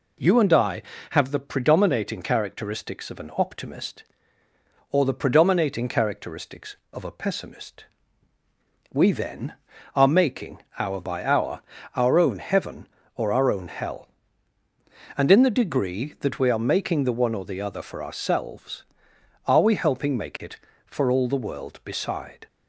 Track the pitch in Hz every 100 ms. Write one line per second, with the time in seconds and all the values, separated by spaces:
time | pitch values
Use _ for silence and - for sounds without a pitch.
0 | _ _ 131 240 202 151 104 90 - -
1 | - 160 135 139 - 135 123 160 196 123
2 | 101 98 - 120 104 - 104 107 - -
3 | - - 80 - 180 - - 71 - -
4 | - _ _ _ _ _ _ _ _ 143
5 | 135 131 135 143 180 180 151 - 120 -
6 | 110 98 - 80 - - - - _ -
7 | 92 - 208 - - - - - - _
8 | _ _ _ _ _ _ _ _ _ 131
9 | 202 131 85 67 135 - _ - - -
10 | 135 170 160 - 73 95 _ - 101 98
11 | 90 87 120 139 65 71 _ - - -
12 | 123 160 156 95 - 196 85 69 - _
13 | _ - 107 117 135 101 90 - 101 58
14 | - _ _ _ _ _ _ _ _ -
15 | - - 139 208 262 214 202 131 95 92
16 | 151 - 139 - 127 113 117 180 - 160
17 | 127 117 120 110 92 92 101 92 - 78
18 | 73 - - 160 60 80 - - _ _
19 | _ _ _ _ - 135 208 208 160 131
20 | 143 123 78 - 85 - _ _ _ -
21 | 131 131 127 135 107 71 69 - - -
22 | - 87 - - - _